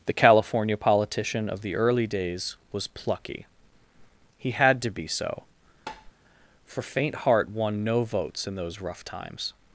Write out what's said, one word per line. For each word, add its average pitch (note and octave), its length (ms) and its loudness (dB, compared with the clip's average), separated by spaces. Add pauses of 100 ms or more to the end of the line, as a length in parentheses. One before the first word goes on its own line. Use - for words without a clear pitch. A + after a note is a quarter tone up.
THE - 60 -2
California A2 640 6
politician G#2+ 680 0
of G2 140 -6
the G#2 140 -4
early A#2+ 320 2
days F#2 480 -4 (160)
was G2+ 160 -6
plucky. - 580 -8 (880)
He - 160 -6
had C3 300 4
to A#2+ 80 -4
be E2+ 160 -8
so, - 380 -6 (1200)
for - 140 -8
faint C#3+ 340 -4
heart A2+ 360 2
won G#2+ 340 -2
no A#2 200 2
votes F#2+ 420 -4
in G2 80 -6
those F2 260 -6
rough E2 240 -10
times. - 480 -10 (220)